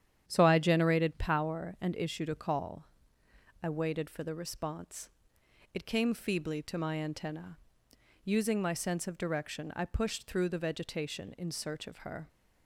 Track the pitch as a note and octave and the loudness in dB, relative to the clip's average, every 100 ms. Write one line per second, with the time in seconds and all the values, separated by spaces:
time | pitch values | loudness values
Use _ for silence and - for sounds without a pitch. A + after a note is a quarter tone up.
0 | _ _ _ - E3+ D#3+ D#3+ E3 E3 E3 | _ _ _ 8 8 8 6 6 6 6
1 | E3 - - D3+ D#3 E3 E3+ F3+ F3+ - | 4 0 2 2 2 -2 -6 -2 -2 0
2 | D#3+ - D#3+ D#3 - C#3+ E2+ - - _ | -4 -2 -4 -4 -2 -2 -2 -10 -18 _
3 | _ _ _ - - _ E3 D#3 D#3+ D#3+ | _ _ _ -20 -20 _ -6 -2 -2 -2
4 | D3+ - D#3 D#3+ F3 - D#3 E3 F3 - | -6 -6 -8 -6 -8 -6 -6 -6 -12 -14
5 | - _ _ _ _ _ - F3+ - A3+ | -16 _ _ _ _ _ -10 -10 -2 2
6 | A#3 A3+ - F3+ D3+ D3+ - F3 D#3+ D#3 | 2 0 0 0 0 -4 -4 -4 -2 0
7 | D#3 D3+ D#3 D#3 F3+ E3+ - _ _ - | -2 -4 -6 -8 -12 -18 -20 _ _ -20
8 | _ _ F#3+ G#3 G#3+ G#3+ F3+ E3+ - F3 | _ _ 2 2 4 2 2 0 -2 -2
9 | - E3+ F3 D#3 - - D#3 - F3 - | -4 -4 -2 -2 -4 -8 -8 -6 -2 0
10 | A3 - - F#3+ F3+ E3+ E3 D#3+ D#3+ E3 | -2 -2 -4 0 0 0 -2 -4 -6 -4
11 | D3+ - F#2 - F3 - D#3+ D#3 - - | -4 -6 -10 -6 -6 -4 -6 -6 -10 -10
12 | - - D#3 _ _ _ | -10 -10 -12 _ _ _